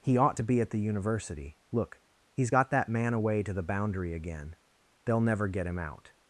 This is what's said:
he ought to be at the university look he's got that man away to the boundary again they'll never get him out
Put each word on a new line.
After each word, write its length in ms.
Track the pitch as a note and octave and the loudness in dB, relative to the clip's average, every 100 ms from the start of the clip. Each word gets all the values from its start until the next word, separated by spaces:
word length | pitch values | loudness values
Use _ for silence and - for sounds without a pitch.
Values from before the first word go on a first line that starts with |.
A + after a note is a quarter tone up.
he 160 | - B2 | 4 4
ought 220 | C3+ - | 4 2
to 80 | |
be 160 | A2+ B2 | 2 2
at 100 | A2+ | 2
the 100 | A2 | 0
university 760 | G#2+ G#2 G2 A2+ - D#2 C#2+ - _ | 0 0 0 -2 -4 -10 -10 -16 _
look 280 | A#2 F2+ - _ _ _ | -2 -2 -8 _ _ _
he's 180 | - A#2+ | -4 2
got 220 | B2+ C3 | 2 4
that 200 | C3+ - | 0 0
man 240 | A2+ A#2 | 0 0
away 280 | A#2 A2 G#2+ | 0 0 0
to 120 | G#2 | -2
the 80 | F#2+ | -4
boundary 500 | E2+ G2+ G#2+ F#2+ F2 | -2 -2 -2 -2 -4
again 440 | E2 E2 D#2+ D2 - _ _ _ _ - | -6 -8 -10 -12 -16 _ _ _ _ 0
they'll 160 | A#2 | 2
never 260 | A2+ G#2 G#2 | 2 2 0
get 180 | F#2+ F2 | 0 -2
him 120 | F2 | -4
out 340 | D#2+ B1 - _ | -6 -10 -20 _